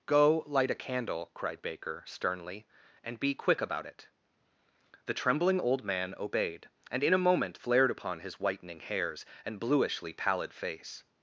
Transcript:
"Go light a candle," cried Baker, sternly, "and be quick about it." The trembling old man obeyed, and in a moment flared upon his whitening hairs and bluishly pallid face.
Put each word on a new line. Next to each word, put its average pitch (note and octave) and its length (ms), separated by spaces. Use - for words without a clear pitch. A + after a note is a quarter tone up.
"Go D3 400
light C3+ 260
a A#2 40
candle," G2+ 580
cried E2 280
Baker, E2 440
sternly, F#2 600
"and A#2 160
be C#3 140
quick - 280
about D#2+ 240
it." - 220
The A#2+ 80
trembling F3 460
old B2+ 240
man F#2 340
obeyed, G2+ 520
and C3 120
in D#3+ 100
a F#3+ 40
moment F3 420
flared B2+ 340
upon F#2 300
his F2+ 200
whitening F#2 400
hairs F2 440
and G#2 160
bluishly A#2 520
pallid F#2 400
face. - 520